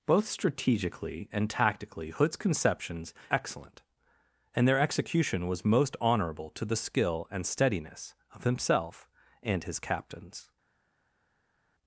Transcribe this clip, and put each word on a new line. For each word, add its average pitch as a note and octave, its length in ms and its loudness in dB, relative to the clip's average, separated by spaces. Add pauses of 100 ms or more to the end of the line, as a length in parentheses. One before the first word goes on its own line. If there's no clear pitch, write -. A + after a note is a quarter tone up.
Both G3 220 4
strategically F#2+ 1040 -2
and G#2+ 180 0
tactically G#2 600 -2
Hood's D#3+ 260 2
conceptions F2 760 -2 (180)
excellent, - 520 -6 (720)
and B2 140 6
their C3+ 120 4
execution D3 680 0
was F#2 180 -2
most A2+ 340 4
honorable E2 520 2
to - 140 -6
the A2 120 -2
skill E2+ 540 0
and F#2 160 -4
steadiness G2 680 -2 (180)
of - 100 -18
himself B2 680 -2 (340)
and F#2+ 200 0
his - 160 -6
captains. - 720 -8 (1400)